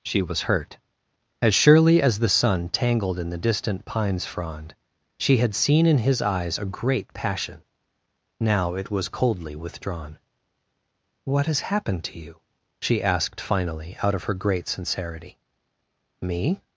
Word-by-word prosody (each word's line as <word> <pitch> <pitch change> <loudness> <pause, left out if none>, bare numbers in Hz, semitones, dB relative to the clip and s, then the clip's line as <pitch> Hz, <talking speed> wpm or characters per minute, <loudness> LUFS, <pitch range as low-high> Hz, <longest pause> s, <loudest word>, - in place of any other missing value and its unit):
She 100 - 0
was 85 -4 -2
hurt. - - -1 0.6
As 110 -4 +4
surely 160 +2 +8
as 120 -7 +2
the 115 -2 +2
sun 95 -5 +3
tangled 100 -2 0
in 85 -1 -5
the 85 - -6
distant 105 0 -2
pines 100 -5 -2
frond, 80 -2 -8 0.4
she 135 - +4
had 115 -3 +1
seen 150 +8 +4
in 155 -4 +5
his 130 +2 +1
eyes 90 -5 -1
a 105 - -6
great 125 +7 -3
passion. - - -4 0.8
Now 100 -6 +1
it 95 +2 -6
was 95 -3 -2
coldly 90 -12 -2
withdrawn. 80 -1 -9 1.1
"What 140 +2 0
has 155 -3 +1
happened 100 - -3
to - - -7
you?" 80 0 -14 0.4
she - - 0
asked - - 0
finally 85 -2 -3
out 100 0 +1
of 85 - -6
her 105 - -1
great 95 -2 -2
sincerity. 90 -1 -5 0.8
"Me? 90 - -2
95 Hz, 150 wpm, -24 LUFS, 85-120 Hz, 1.1 s, surely